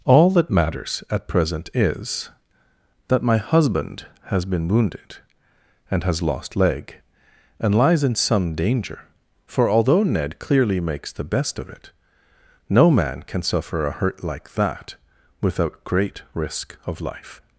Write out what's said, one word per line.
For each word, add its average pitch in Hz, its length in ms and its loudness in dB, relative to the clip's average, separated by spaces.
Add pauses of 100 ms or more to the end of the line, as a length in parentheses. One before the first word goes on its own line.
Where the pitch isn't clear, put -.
All 156 280 6
that 175 180 2
matters 78 640 -2
at - 160 -2
present 80 480 -2
is, - 560 -2 (760)
that 127 140 2
my 117 160 2
husband 110 720 0 (180)
has 92 200 0
been 87 220 -2
wounded 104 500 -2 (760)
and 87 120 0
has 87 200 -2
lost 71 320 -4
leg, 78 460 0 (580)
and 101 160 2
lies 143 280 4
in 123 120 0
some 92 400 0
danger; 101 460 -2 (440)
for 120 240 0
although 113 320 4
Ned 85 380 -2
clearly 117 400 2
makes 82 320 -4
the - 120 -8
best - 360 -4
of - 100 -10
it, - 220 -20 (800)
no 135 200 6
man 73 340 2
can 90 180 -4
suffer 80 440 -2
a 71 60 -2
hurt - 320 -4
like 73 300 -8
that - 420 -4 (460)
without 87 420 -2
great 95 380 -2 (120)
risk - 520 -8
of 87 160 -6
life. - 400 -10 (160)